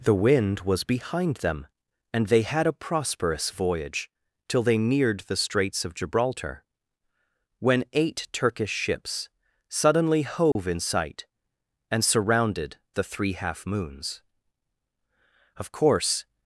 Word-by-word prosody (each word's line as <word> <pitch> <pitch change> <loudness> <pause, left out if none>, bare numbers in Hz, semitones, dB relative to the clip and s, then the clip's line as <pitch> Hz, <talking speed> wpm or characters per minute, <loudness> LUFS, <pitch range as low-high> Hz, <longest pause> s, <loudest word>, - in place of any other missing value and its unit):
The 105 -6 +3
wind 105 -6 +4
was 95 -1 0
behind 145 - -2
them 75 -5 -3 0.4
and 115 -2 0
they 115 +2 +6
had 155 +9 0
a 160 - +3
prosperous 155 -1 -2
voyage 85 -6 -3 0.4
till 125 - +2
they 115 -1 +4
neared 115 -2 +2
the - - -5
Straits 95 -1 0
of 90 - -8
Gibraltar, 120 +7 -3 0.9
when 125 +1 +3
eight 155 +2 0
Turkish - - -1
ships - - -3 0.4
suddenly 155 0 +4
hove 140 - +1
in 85 -1 -2
sight, - - -2 0.6
and 110 0 0
surrounded 115 -3 +3 0.2
the - - 0
'Three 100 -2 -3
Half 90 - -7
Moons.' 90 -9 -6 1.3
Of - - -11
course - - +3
115 Hz, 125 wpm, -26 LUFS, 95-140 Hz, 1.3 s, they